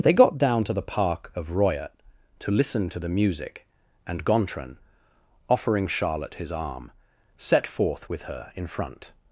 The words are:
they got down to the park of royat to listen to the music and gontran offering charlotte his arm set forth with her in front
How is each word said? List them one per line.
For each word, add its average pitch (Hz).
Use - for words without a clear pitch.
they 165
got 180
down 123
to -
the 95
park 90
of 80
royat 85
to -
listen 104
to 87
the 85
music 90
and 87
gontran 90
offering 107
charlotte 78
his 80
arm 69
set -
forth -
with 85
her 64
in 87
front -